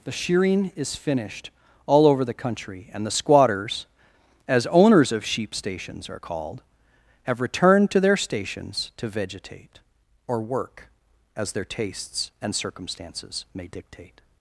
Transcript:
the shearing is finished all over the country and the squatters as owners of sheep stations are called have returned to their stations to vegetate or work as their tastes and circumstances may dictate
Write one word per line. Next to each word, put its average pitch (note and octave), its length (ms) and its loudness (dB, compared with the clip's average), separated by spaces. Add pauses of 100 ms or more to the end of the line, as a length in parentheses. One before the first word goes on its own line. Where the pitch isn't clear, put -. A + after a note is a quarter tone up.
the C3+ 80 -10
shearing F#3+ 640 2
is C#3+ 200 -6
finished - 560 -6 (340)
all D3 220 6
over C3 180 6
the A#2+ 80 -6
country G#2+ 580 -8
and G#2 140 -6
the G#2+ 60 -4
squatters A2+ 760 2 (600)
as B2 200 2
owners F3+ 440 6
of A2 140 -4
sheep - 280 -6
stations F2+ 560 -10
are - 120 -14
called E2 440 -8 (600)
have B2 160 -2
returned F#3+ 500 4
to G3 100 2
their G3 160 2
stations F#2+ 800 -8
to A#2 120 -6
vegetate G2 720 -10 (480)
or A#2 120 -2
work A2 460 -8 (480)
as G#2+ 160 -6
their G2 140 -6
tastes - 680 -8 (100)
and G#2 140 -6
circumstances - 920 -10 (100)
may F2+ 120 -10
dictate - 540 -18 (200)